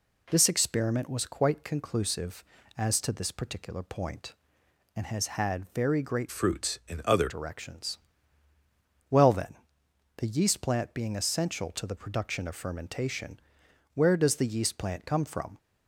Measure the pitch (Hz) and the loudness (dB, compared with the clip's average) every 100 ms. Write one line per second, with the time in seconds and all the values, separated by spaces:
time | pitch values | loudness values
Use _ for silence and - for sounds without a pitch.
0 | _ _ - 165 - 165 - 113 113 120 | _ _ 0 4 4 2 0 0 0 0
1 | - 127 - - 143 151 - 151 - 117 | -2 -6 -6 2 2 2 -4 -6 -2 -2
2 | 101 - 87 - _ - - - 110 107 | -2 -2 -6 -8 _ -20 -16 -4 0 0
3 | - 101 113 - 123 - - 82 92 - | -2 -4 -6 -6 -8 -8 -8 -8 -8 -6
4 | 90 76 - - _ _ _ _ _ - | -6 -6 -14 -18 _ _ _ _ _ -8
5 | - 107 - - 104 92 95 - 123 151 | -4 -4 -4 0 0 0 -4 -2 2 2
6 | 135 120 123 - 101 - - - - 82 | 0 -4 -4 0 0 2 -4 -6 -8 -6
7 | - 107 - 80 78 78 - 82 - - | 2 4 4 -2 -8 -10 -14 -10 -10 -10
8 | _ _ _ _ _ _ _ _ _ _ | _ _ _ _ _ _ _ _ _ _
9 | _ 135 139 98 - - _ _ _ _ | _ 8 8 8 -4 -12 _ _ _ _
10 | _ - 117 117 202 - - 120 - 127 | _ -6 -2 2 2 2 0 0 0 -4
11 | 113 104 - - 170 - 95 - 98 98 | -2 -2 -2 0 -2 -2 -6 -6 -6 -6
12 | - 107 104 - 90 - 92 85 82 - | -4 -4 -2 -4 -6 -6 -6 -6 -6 -4
13 | 131 - - - _ _ _ _ _ - | -4 -4 -8 -14 _ _ _ _ _ 4
14 | 160 180 151 - 123 113 110 - 98 90 | 4 6 4 4 0 2 -2 -2 -4 -4
15 | - 156 151 - - - _ _ | -2 0 0 -4 -6 -12 _ _